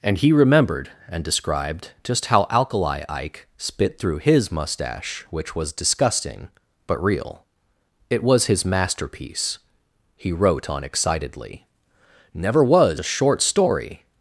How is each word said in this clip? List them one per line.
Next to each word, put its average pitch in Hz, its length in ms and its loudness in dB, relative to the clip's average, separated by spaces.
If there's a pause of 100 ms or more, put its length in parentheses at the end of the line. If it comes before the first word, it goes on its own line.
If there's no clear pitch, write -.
And 101 140 2
he 151 160 4
remembered 131 560 4 (180)
and 85 160 -6
described 73 680 -4 (120)
just - 240 -4
how 104 220 4
Alkali 90 580 0
Ike 76 400 -12 (100)
spit - 420 -4
through 82 180 -2
his 139 340 2
mustache 71 800 -6
which - 260 -8
was 78 160 -4
disgusting, - 800 -2 (380)
but - 140 -2
real. 92 420 -2 (680)
It 120 140 0
was 123 240 4
his 101 180 2
masterpiece. - 920 -4 (580)
He - 140 -4
wrote 85 380 0
on 71 140 -6
excitedly. - 840 -6 (680)
Never 110 300 2
was 127 380 4
a - 60 -10
short - 360 0
story! 117 680 -2 (140)